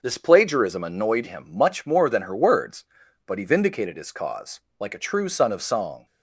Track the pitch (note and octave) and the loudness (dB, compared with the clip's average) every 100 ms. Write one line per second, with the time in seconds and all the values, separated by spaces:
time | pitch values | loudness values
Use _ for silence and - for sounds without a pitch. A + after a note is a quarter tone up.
0 | B2+ - - F3 G#3+ C#3+ F#2+ F2+ E2+ F2+ | -6 -6 6 8 8 2 0 -2 -6 -2
1 | A2 A#2 G2+ F2 - F2+ E3 - - E3 | 0 0 -4 -14 -12 0 0 0 -2 2
2 | D3+ A2 F#2 G2 F#3+ G3+ - - _ _ | 2 0 -4 0 2 2 -2 -14 _ _
3 | _ _ - F#2+ F#2 E3+ G3 - F#2+ D#2 | _ _ -8 -8 0 2 2 -2 -6 -6
4 | D2+ - D2+ A1+ - - _ _ G2+ - | -14 -8 -8 -8 -12 -16 _ _ -10 -8
5 | - G3+ G3 - B2 F#2+ - A#2 F2 B1 | -4 -2 -2 2 2 0 -2 -2 -2 -10
6 | _ _ | _ _